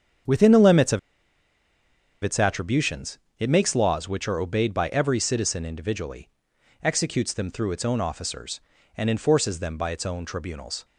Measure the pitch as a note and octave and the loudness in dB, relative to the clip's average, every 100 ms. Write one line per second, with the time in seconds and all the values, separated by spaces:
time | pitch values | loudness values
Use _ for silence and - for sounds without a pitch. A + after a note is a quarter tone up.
0 | _ _ - C3 G#3+ A3+ G3+ E3+ C3 G#2 | _ _ -2 6 8 10 10 8 4 0
1 | _ _ _ _ _ _ _ _ _ _ | _ _ _ _ _ _ _ _ _ _
2 | _ _ G2+ - G2+ - F2+ C3+ - C#2 | _ _ -4 2 2 0 -2 0 0 -6
3 | C2+ - _ _ A#2 F3 F#3+ B2+ G2+ D#2+ | -12 -16 _ _ 2 2 2 2 2 0
4 | F#2 F#2+ - F2+ F2+ G#2+ A2+ F#2+ E2 C#3 | -4 -6 -4 -4 -2 0 0 0 -2 0
5 | C#3+ A#2+ - A#2+ G#2 F2+ E2 D#2+ F2 A2 | 0 -2 0 -2 -2 -4 -8 -6 -6 -6
6 | D2+ B1 - _ _ _ _ _ D#3+ - | -8 -12 -18 _ _ _ _ _ -4 -2
7 | D#3+ B2+ A2 - F#2+ - G#2+ F2 A#2 A#2+ | -2 -2 -2 -4 -6 -4 -4 -2 -2 -2
8 | E2+ D2+ D#2 C2 B1 - _ _ _ - | -4 -4 -10 -10 -12 -14 _ _ _ -4
9 | A2 A2 - D3+ - E2 E2+ D#2+ E2+ E2+ | -2 0 2 2 2 -4 -6 -4 -6 -4
10 | F#2+ F2 E2 F2+ E2+ D2+ B1+ - - | -6 -8 -8 -8 -8 -12 -12 -14 -12